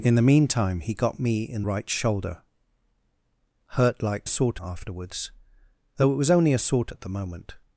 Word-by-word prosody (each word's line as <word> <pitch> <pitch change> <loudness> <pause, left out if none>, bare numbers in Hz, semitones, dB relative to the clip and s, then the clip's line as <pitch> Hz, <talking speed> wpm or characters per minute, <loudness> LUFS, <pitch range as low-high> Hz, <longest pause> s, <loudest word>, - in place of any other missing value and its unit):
In 120 -1 +4
the 115 - +4
meantime 125 -9 +3
he 105 +7 -7
got 120 0 -3
me 115 -3 -1
in 115 -2 -8
right 100 0 -5
shoulder. 95 -6 -3 1.3
Hurt 125 -2 0
like 105 -1 -1
sort 120 -8 +3
afterwards, 90 0 -8 0.7
though 135 -1 +3
it - - -4
was 145 +4 +2
only 170 -4 +5
a 125 - +1
sort 120 +1 +3
at - - -15
the - - -13
moment. 95 -3 -10
110 Hz, 170 wpm, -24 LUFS, 95-125 Hz, 1.3 s, only